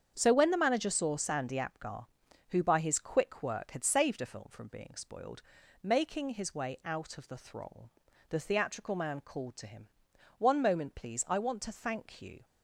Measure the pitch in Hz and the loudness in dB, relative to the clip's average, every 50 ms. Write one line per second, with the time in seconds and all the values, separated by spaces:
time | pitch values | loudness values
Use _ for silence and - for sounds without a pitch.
0 | _ _ _ - - 233 240 269 302 330 370 349 320 269 254 226 - 208 - - | _ _ _ 4 6 8 8 8 8 6 6 4 4 4 4 2 0 -2 0 0
1 | 180 156 147 147 - - 151 147 131 120 135 131 127 135 _ _ - 110 104 110 | 0 0 0 0 -2 0 0 -2 -2 -2 -2 -4 -4 -4 _ _ -10 -8 -8 -8
2 | 120 _ _ _ _ _ - _ _ _ - 180 170 180 160 160 160 160 147 - | -12 _ _ _ _ _ -20 _ _ _ 0 2 4 6 4 4 4 0 -2 -2
3 | _ - - 262 233 _ - - - 127 110 107 - - - 131 - - - 277 | _ 4 4 4 4 _ -6 -6 -4 -4 -4 -4 -6 -8 -10 -4 -2 2 4 4
4 | 311 294 214 - 123 - - 101 - - - - 117 107 - 104 - - - - | 4 4 2 -2 -6 -8 -8 -14 -16 -14 -14 -14 -14 -12 -12 -14 -14 -14 -14 -16
5 | - _ - - - - - - _ - - - - - - _ - 190 226 277 | -14 _ -12 -12 -10 -12 -12 -14 _ -20 -20 -20 -20 -20 -20 _ 0 2 2 2
6 | 320 - - 311 285 269 226 208 190 - - 156 131 131 135 - - 165 160 160 | 2 0 -4 -6 -4 -4 -4 -6 -6 -6 -4 -4 -4 -4 -6 -8 -6 -4 -4 -4
7 | 160 - - - 135 _ 131 127 - - - 107 101 - - 104 113 113 _ _ | -6 -8 -14 -16 -12 _ -14 -14 -14 -14 -12 -12 -12 -12 -14 -18 -20 -20 _ _
8 | _ _ _ _ _ _ - 156 - - 202 208 196 - - - _ - 202 180 | _ _ _ _ _ _ -4 -4 0 0 0 2 2 0 -4 -10 _ -4 -4 -2
9 | 165 151 143 143 _ - - 147 131 123 - - - 101 110 107 107 _ _ _ | -2 -4 -4 -6 _ -8 -8 -8 -8 -8 -10 -14 -16 -14 -16 -18 -20 _ _ _
10 | _ _ _ _ - - _ _ 208 247 277 294 269 214 180 165 147 139 _ - | _ _ _ _ -20 -20 _ _ 4 4 4 6 4 4 4 2 -2 -6 _ -10
11 | - 120 117 120 - - 180 202 220 247 247 208 - 220 208 - - 233 226 214 | -10 -8 -6 -6 -2 0 0 0 0 -2 -4 -4 -8 -10 -10 -6 -6 -6 -6 -6
12 | - - - - - - - - 120 _ _ _ | -8 -14 -16 -14 -14 -14 -14 -16 -20 _ _ _